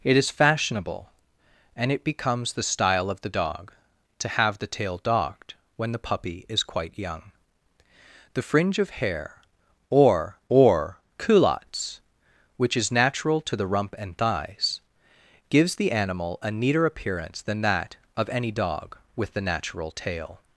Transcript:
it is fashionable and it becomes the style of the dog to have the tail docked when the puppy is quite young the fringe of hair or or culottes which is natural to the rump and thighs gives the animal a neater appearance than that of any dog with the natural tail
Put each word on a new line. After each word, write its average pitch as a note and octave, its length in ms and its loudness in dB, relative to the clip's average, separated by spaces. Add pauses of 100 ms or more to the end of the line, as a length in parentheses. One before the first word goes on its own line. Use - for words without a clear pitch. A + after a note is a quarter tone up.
it C3 140 4
is C#3 140 2
fashionable A#2+ 800 0 (640)
and B2 160 0
it C#3 120 -2
becomes A#2+ 500 -2
the A2+ 100 -4
style F#2+ 480 2
of F#2 100 -6
the G#2+ 80 -6
dog F#2 420 -4 (460)
to - 120 -6
have G#2+ 280 0
the G#2 100 -8
tail F#2 300 -4
docked A2 560 -2 (220)
when A2+ 160 -4
the A2+ 140 -8
puppy F2+ 440 -4
is A2 140 -2
quite E2 340 -6
young F2+ 360 -10 (1000)
the B2+ 80 -2
fringe F3+ 380 2
of G3+ 100 0
hair - 540 -6 (480)
or A2+ 480 4 (100)
or F#2+ 500 6 (160)
culottes - 840 2 (560)
which B2 220 0
is A2+ 160 -2
natural C#3+ 480 2
to - 160 -4
the G2+ 100 -2
rump G2+ 320 -2
and F#2+ 180 -10
thighs G2 640 -2 (680)
gives D#3+ 260 4
the G3+ 160 -2
animal F#2 500 -2
a A2 80 -4
neater C3 360 0
appearance F#2 560 -6
than G#2+ 220 -4
that F#2+ 340 -2 (180)
of A2 140 -2
any A#2+ 240 -4
dog F#2 440 -4 (200)
with G#2 160 -4
the G2+ 80 -4
natural E2 500 -4
tail E2+ 520 -8 (140)